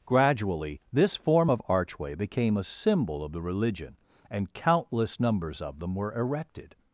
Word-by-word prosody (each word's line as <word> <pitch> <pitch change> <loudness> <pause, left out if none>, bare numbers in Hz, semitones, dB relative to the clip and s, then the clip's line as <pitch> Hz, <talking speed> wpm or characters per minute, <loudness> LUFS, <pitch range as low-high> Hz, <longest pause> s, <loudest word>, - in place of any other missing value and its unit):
Gradually 105 - +2
this 185 +9 +4
form 165 -1 +4
of 120 -4 +3
archway 85 -6 -1
became 105 - 0
a 100 - -1
symbol 130 - 0
of 75 +1 -8
the 85 - -6
religion, 90 - -3 0.3
and 100 -2 -5
countless 130 -11 +1
numbers 100 - 0
of 70 +1 -9
them 90 +2 -5
were 105 +3 -4
erected. 135 +7 -5
105 Hz, 155 wpm, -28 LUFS, 85-130 Hz, 0.3 s, this